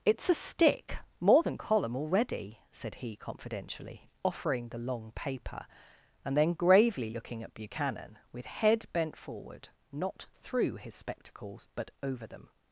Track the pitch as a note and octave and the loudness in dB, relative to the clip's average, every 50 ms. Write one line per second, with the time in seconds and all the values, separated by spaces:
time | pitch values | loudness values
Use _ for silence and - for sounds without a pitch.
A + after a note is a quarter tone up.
0 | _ G#3 A3+ - - - E4 - - - - - E4+ D#4 - - _ - - - | _ 2 2 4 4 2 4 2 2 -2 4 6 6 6 6 4 _ -6 -6 -6
1 | - _ _ _ F3 F#3+ A#3 D#4+ D#4+ E3+ C3 A#2+ - - A3 G#3 C#3 A2+ A#2+ C3 | -6 _ _ _ 6 8 8 8 6 2 -4 -4 0 2 2 2 2 0 -2 -4
2 | D3+ D3+ E3+ G3+ B3 - - G#2 F#2+ G#2 A#2 _ _ _ - - - G#2+ - - | -2 2 2 2 2 0 -2 -6 -6 -8 -12 _ _ _ -12 -8 -8 -8 -6 -6
3 | - A#2 G#2+ - - - A2 - - A#2 A2 G2+ G#2 G2+ - - G#2+ G#2 - - | -8 -8 -8 -8 -8 -10 -8 -8 -8 -6 -6 -6 -6 -8 -10 -10 -10 -12 -12 -14
4 | - - _ _ - F#3 F3+ - - E3 C3+ B2 A#2+ A#2 B2+ A#2+ A#2+ B2+ B2+ A#2 | -18 -20 _ _ -4 -4 -4 -2 -2 -2 -2 -2 -4 -6 -8 -6 -4 -4 -4 -4
5 | A2 A2 - - - C#3+ C3+ B2+ _ - - - - - - - - - - _ | -6 -10 -12 -6 -6 -4 -6 -4 _ -8 -8 -8 -12 -12 -18 -20 -20 -20 -20 _
6 | _ _ _ _ _ C3+ C3+ D3 D3+ E3+ F3 - F3 F3 F#3 G3+ A#3 A#3 G3+ - | _ _ _ _ _ 0 2 4 4 2 2 2 6 8 8 8 8 6 2 -2
7 | A#2 A2 A2+ A2+ - - - A2+ A2+ - _ - A2 G#2 - - D3+ C#3 A2+ - | -6 -4 -6 -8 -8 -8 -8 -8 -8 -10 _ -10 -10 -8 -4 -4 -4 -2 -4 -6
8 | - - G#2+ - _ _ - B2 A#2+ - - - - G#3+ A3+ A3+ - - - F3 | -10 -12 -16 -20 _ _ -12 -10 -10 -10 -6 2 4 4 4 4 0 -2 -2 0
9 | D#3+ D#3+ - - - - A#2+ G#2 - - - - - - _ _ _ _ - D3 | 0 0 -4 -10 -10 -10 -10 -8 -10 -10 -12 -14 -16 -18 _ _ _ _ -4 -2
10 | F#3 F#3+ - - - - _ - - - - B3+ A3 C3+ G2+ G2 - A2+ - - | -2 -4 -4 -8 -14 -16 _ -20 -12 -2 0 2 2 2 0 -4 -8 -8 -8 -6
11 | - - - _ - - _ - A2+ G2+ G#2 G#2+ - _ _ - A2 - _ _ | -6 -6 -8 _ -10 -16 _ -10 -10 -10 -8 -10 -12 _ _ -6 -6 -6 _ _
12 | - C3+ C3 A#2+ A#2+ - G#2 G2+ - - _ _ _ _ | -4 -4 -4 -4 -8 -12 -14 -16 -16 -20 _ _ _ _